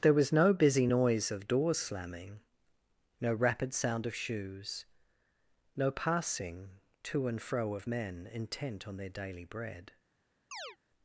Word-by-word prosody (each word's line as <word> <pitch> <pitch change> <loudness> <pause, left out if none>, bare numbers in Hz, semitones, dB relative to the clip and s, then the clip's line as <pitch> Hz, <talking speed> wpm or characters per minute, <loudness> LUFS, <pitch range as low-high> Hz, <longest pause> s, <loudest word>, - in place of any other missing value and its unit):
There 155 -2 +8
was 145 0 +4
no 165 +6 +8
busy 140 -9 +6
noise 125 -3 +4
of 100 -2 -6
doors 145 +8 +2
slamming, 90 +2 -6 0.8
no 115 -1 +1
rapid 125 +3 +1
sound 115 -3 0
of 120 - -4
shoes, 100 -4 -6 0.9
no 135 -1 +2
passing 100 - -2 0.3
to 140 -4 -2
and 115 -2 -3
fro 115 -4 -2
of 100 +3 -7
men 95 -7 -5
intent 115 -2 -7
on 95 - -10
their 95 -1 -9
daily 95 -2 -9
bread. 110 -2 -10
115 Hz, 135 wpm, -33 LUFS, 100-130 Hz, 0.9 s, There